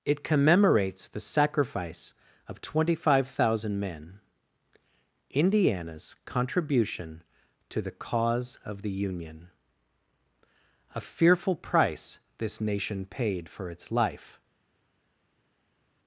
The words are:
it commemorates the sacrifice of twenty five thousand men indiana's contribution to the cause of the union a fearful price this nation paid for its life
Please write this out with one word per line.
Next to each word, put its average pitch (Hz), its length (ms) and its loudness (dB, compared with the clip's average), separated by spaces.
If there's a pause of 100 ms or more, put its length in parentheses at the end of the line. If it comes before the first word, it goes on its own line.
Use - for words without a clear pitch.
it 147 200 -2
commemorates 143 840 4
the - 120 -10
sacrifice 127 920 -2 (340)
of 113 120 -10
twenty 160 360 0
five 135 320 2
thousand 110 520 0
men 90 400 -8 (1080)
indiana's 131 880 0 (100)
contribution 123 1000 -2 (460)
to 110 120 -2
the 95 100 -6
cause 117 760 -2
of 104 160 -8
the 104 80 -4
union 87 580 -6 (1500)
a - 60 -6
fearful 175 560 2
price - 640 0 (200)
this 110 200 -4
nation 101 460 -2
paid 95 420 -4
for - 220 -10
its - 220 -12
life 117 500 -2 (1700)